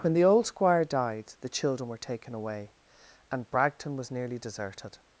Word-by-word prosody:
When 165 -2 +3
the 170 +1 +6
old 215 +5 +8
squire 180 -6 +5
died 120 -8 -2
the 130 - -7
children 130 -2 -1
were 115 -1 -8
taken 120 0 -8
away, 105 -2 -8 0.6
and 125 -4 -5
Bragton 145 +1 +1
was 130 -2 -7
nearly 125 -1 -5
deserted. 105 -4 -9
125 Hz, 175 wpm, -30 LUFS, 115-150 Hz, 0.6 s, old